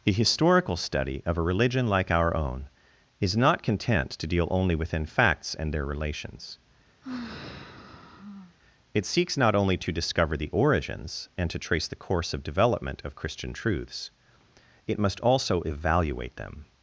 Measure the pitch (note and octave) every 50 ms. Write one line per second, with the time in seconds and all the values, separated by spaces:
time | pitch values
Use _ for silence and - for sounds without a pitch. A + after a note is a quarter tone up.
0 | _ G#2+ F#2+ G#2 A2+ - - - D#3 E3+ F3+ F3+ F3+ - F2+ F2 - - - C#2+
1 | C2+ C2+ C2+ C2+ - F2 E2+ E2+ E2 E2+ F2+ G2 A#2+ B2 B2 C3 B2+ A2 G2 F#2+
2 | F2+ - F2 E2+ E2+ E2+ - D#2 D2+ C2 B1 C2 C2+ - _ _ _ _ _ _
3 | _ _ _ _ G#2 F#2 F#2+ A2 B2+ D3 F3 - - - G#2+ F#2+ - - A2+ D#2+
4 | C2 - - - - D#2 F2 E2+ E2+ - - F#2 F#2 F#2 E2+ D2+ D#2+ D#2+ - D#2+
5 | D#2 D2+ - - B2 G2 D2+ - - - - - D#2 D#2 D2+ D2+ C#2 C#2 C#2+ D2
6 | D#2 D2+ D2 - - - A#1 - - - - _ _ _ _ _ _ _ _ _
7 | _ C4 B3+ B3 A#3+ A3 A3 - - - - - - - - - - - - -
8 | - - - - G3 G3+ G3+ G3 F#3 F3 _ _ _ _ _ _ _ _ _ G#2
9 | F#2 - - F3 F3+ - - C#3 B2+ A2 G2+ G2+ G2+ F#2+ F#2 E2+ - - D#2+ E2+
10 | E2+ - - - E2+ D#2 D#2+ C#2+ D2+ D2 - F2+ B2+ D3+ C3 D#2+ C2+ - - -
11 | C2 - - - - _ _ - F2+ E2 - D2+ - - F2+ D#2+ - - - _
12 | - - G2 E2+ E2 - - D2 C#2 D#2+ C#2+ F2 A2 B2 G#2+ - - C#2 C2+ -
13 | - C#2+ - - - - - - - B1+ A#1+ - - - E2+ C2+ A#1+ - - -
14 | - - _ _ _ _ _ _ _ _ _ - _ _ _ _ _ - G#2+ G2+
15 | G#2 G2 - - - A#2+ C3 C3 - - G#2 E2+ - E2 D2+ C#2+ D#2+ D#2+ D#2+ F2+
16 | E2+ D2+ C2 B1 A#1+ B1 _ - G#1 G1+ - C#2+ D2 _ _ _